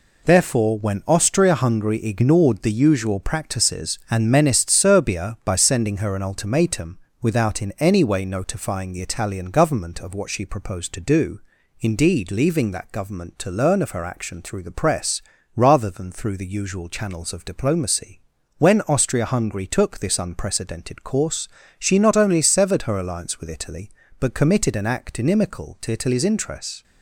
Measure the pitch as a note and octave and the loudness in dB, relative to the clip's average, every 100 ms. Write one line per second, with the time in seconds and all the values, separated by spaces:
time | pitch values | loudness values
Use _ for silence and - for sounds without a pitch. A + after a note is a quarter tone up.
0 | _ _ - F3+ - B2 A2 G#2+ G#2 G2+ | _ _ 6 6 6 0 2 0 -2 -2
1 | - D#3+ - - F#3+ D3+ B2+ A2 G#2+ A2 | 2 4 4 4 4 4 2 2 0 -2
2 | A2 G2 B2 E3+ D3 G#2+ A2+ G#2+ D3+ C#3+ | -4 2 4 6 6 4 -2 4 4 4
3 | A2 G2 - D#3+ - A2+ - F2+ D#2+ - | 0 -2 -2 -4 -6 -2 -2 -2 -8 -10
4 | - A2+ A2 C3+ D3 A#2 - - G3 G3 | -2 0 4 4 4 2 2 2 6 6
5 | A#2 F2 F#2+ B2+ - F#2+ - B2+ G#2+ G2 | 4 -4 -6 -6 -2 2 2 2 0 -2
6 | G#2 F#2+ F#2+ G2 G2+ C#3 F3 - E2 F#2+ | -4 -4 -6 -6 -2 0 0 -2 -10 -14
7 | - _ A#2 A2+ A2+ - G2+ - D#3 G3+ | -20 _ 0 2 0 -2 -8 0 2 4
8 | B2+ F#2+ F#2+ F#2+ F#2 - - F#2+ F#2 F2+ | 2 0 -2 -6 -8 -8 -6 -6 -6 -8
9 | F#2 - G#2+ F#2+ F2+ B2 E3 B2+ E2+ E2+ | -8 -4 -4 -6 -2 2 2 2 -4 -10
10 | F2+ G2 F#2 - G2 - - F#2 - - | -10 -8 -8 -8 -8 -8 -8 -8 -10 -8
11 | F2 D#3 F#2 - - _ _ _ A2+ G#2+ | 0 0 0 -6 -18 _ _ _ -2 2
12 | D#3+ E3+ E2+ G2 E3 D#3+ A2 F#2 - G#2+ | 2 2 -2 0 0 2 -2 -4 -8 -10
13 | G2 F#2+ F2 - G2 F#2 D3 G3+ C#3+ F#2 | -8 -10 -12 -10 -8 0 2 2 -2 -6
14 | E2+ - - F#2+ - G2+ F2 - D#3+ G#2+ | -8 -10 -12 -12 -12 -12 -10 -4 -2 -2
15 | - - - _ _ - B2 D3 G#2+ - | -4 -6 -10 _ _ 2 4 4 2 -8
16 | F#2 - A2 F#2+ F#2+ G2+ G2 F#2 E2+ - | -12 -6 -6 -6 -6 -6 -6 -8 -10 -8
17 | G2+ E2+ E2+ F2 - F2 C3 E3+ C3+ - | -8 -8 -10 -10 -12 -4 -2 0 0 -4
18 | - - _ _ _ _ D#3+ G#3+ - C#3+ | -4 -20 _ _ _ _ 4 4 2 2
19 | - B2 G#2+ B2+ A2 G2+ F#2+ - G3+ - | 2 2 0 -2 -2 -4 -2 0 0 -2
20 | F#2+ - F2+ E2+ G2+ - F#2 E2+ - - | -4 -4 -4 -6 -4 -4 -6 -10 -12 -16
21 | - C3 D#3+ - - - - _ - F#3+ | -4 0 0 -4 -10 -16 -20 _ 2 4
22 | A3 G#3+ G#3 E3 D3 - G3 F#3 - G2+ | 4 4 4 4 2 2 2 0 0 -4
23 | F2+ F2 E2+ - D#2+ D#2+ - E2 G#2 - | -4 -8 -8 -10 -10 -10 -10 -12 -14 -20
24 | _ - B2+ - C#3+ G#3 - A2 G#2 A#2+ | _ -6 -4 2 2 4 2 -2 -4 -4
25 | - - B2 G#3 F#3+ - D2+ - - A2+ | -8 -4 0 2 0 -4 -14 -12 -8 -4
26 | C3 B2 F3 A3 - C#2 - - _ _ | -2 0 0 -2 -6 -10 -12 -14 _ _